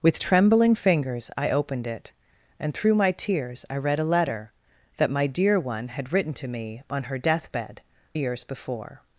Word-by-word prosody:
"With 165 -1 +6
trembling 225 +5 +6
fingers 135 - +1
I - - 0
opened 140 -3 -1
it, 115 -2 -8 0.5
and 150 -1 -3
through 215 +6 +3
my 195 -3 +4
tears 150 - -3
I 135 - -5
read 145 +2 0
a - - +1
letter 155 -11 0 0.5
that - - +2
my 140 +1 +1
dear 190 +9 +3
one 125 -5 -6
had 130 +1 -8
written 185 -5 +1
to 130 - -5
me 115 -1 -8
on 140 -1 -3
her 135 +2 -5
deathbed 160 +5 -2 0.3
years 125 -5 -3
before. 125 -4 -9
140 Hz, 175 wpm, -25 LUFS, 125-175 Hz, 0.5 s, With